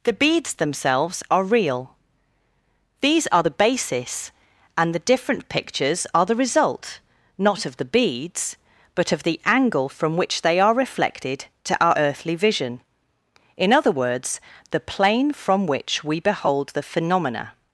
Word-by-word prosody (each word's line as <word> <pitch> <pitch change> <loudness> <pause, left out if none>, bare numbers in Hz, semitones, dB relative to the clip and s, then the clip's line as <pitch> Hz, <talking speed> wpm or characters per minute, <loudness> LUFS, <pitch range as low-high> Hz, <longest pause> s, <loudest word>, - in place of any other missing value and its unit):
The 235 - +1
beads 310 +8 +2
themselves 145 +1 -1
are 185 - +4
real. 150 - 0 1.1
These 300 +3 +3
are 175 - +4
the 165 +3 -3
basis, 205 - 0 0.5
and 165 0 +1
the 170 - -5
different 255 0 0
pictures 170 - -2
are 170 +2 +6
the 230 +3 0
result, 265 +3 0 0.4
not 200 -2 +1
of 145 -5 -8
the 125 - -8
beads, 180 - 0 0.4
but 175 -2 0
of 165 -5 -1
the 165 -2 -2
angle 235 - +3
from 160 +2 -3
which 180 - 0
they 165 0 +3
are 225 +7 +4
reflected 135 - -4 0.2
to - - 0
our 170 - +5
earthly 150 +3 -1
vision. 170 - 0 0.7
In 185 +5 +2
other 270 -3 +6
words, 125 -7 -3 0.3
THE - - -1
PLANE 225 +9 +2
FROM 195 -8 0
WHICH 140 -2 -2
WE 155 +2 -2
BEHOLD 140 -7 0
THE 145 - -4
PHENOMENA. 170 - -2
175 Hz, 150 wpm, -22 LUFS, 145-230 Hz, 1.1 s, are